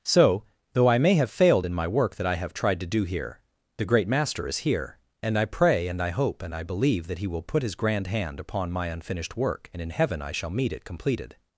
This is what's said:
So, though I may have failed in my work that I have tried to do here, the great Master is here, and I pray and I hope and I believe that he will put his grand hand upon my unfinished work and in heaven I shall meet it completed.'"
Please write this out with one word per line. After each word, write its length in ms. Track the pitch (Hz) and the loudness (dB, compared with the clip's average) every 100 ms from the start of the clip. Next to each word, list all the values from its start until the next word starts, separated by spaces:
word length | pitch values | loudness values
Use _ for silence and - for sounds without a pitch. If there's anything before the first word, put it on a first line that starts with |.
So, 420 | - 180 139 98 - _ _ | 4 6 6 4 -4 _ _
though 140 | 127 123 | 4 6
I 100 | 120 | 6
may 160 | 160 | 4
have 140 | 180 131 | 4 2
failed 380 | - 180 110 | 4 6 6
in 80 | 87 | 2
my 140 | 87 85 | -2 0
work 260 | 117 113 | 0 -2
that 120 | - 90 | 0 -2
I 80 | |
have 180 | 85 85 | -2 -4
tried 260 | - 110 90 | -2 0 0
to 60 | 87 | 0
do 160 | 110 | -2
here, 380 | 92 87 60 - _ _ _ - | 0 -4 -6 -12 _ _ _ -8
the 60 | |
great 220 | 98 117 95 | 2 2 2
Master 400 | 131 151 - 69 | 0 -2 -4 -6
is 120 | - | -4
here, 380 | 156 92 67 - _ _ | -2 -2 -4 -14 _ _
and 160 | 110 107 | -2 0
I 80 | |
pray 440 | 107 - 175 104 90 | -2 2 2 4 0
and 120 | 90 | -2
I 100 | 87 | -4
hope 300 | 87 131 - | 0 -2 -4
and 140 | 87 | -10
I 80 | 80 | -8
believe 440 | 85 92 143 98 82 | -6 0 0 0 -2
that 100 | 85 | -6
he 80 | 95 | -4
will 160 | 85 | -6
put 200 | - 156 | -2 -4
his 120 | 120 | -4
grand 320 | 85 110 107 90 | -2 -2 0 -2
hand 320 | 110 85 71 | -4 -4 -8
upon 320 | - 104 87 | -6 -4 -2
my 160 | 90 87 | -2 -4
unfinished 500 | 82 - 87 80 113 | -6 -6 -6 -6 -4
work 320 | 127 - - | -4 -4 -10
and 100 | 87 | -10
in 80 | 85 | -6
heaven 320 | 85 156 80 | -2 -2 -2
I 80 | 71 | -6
shall 200 | 78 82 | -6 -4
meet 200 | 101 127 | -2 -4
it 120 | - | -6
completed.'" 500 | - 87 147 113 62 - _ | -10 -6 -4 -4 -6 -16 _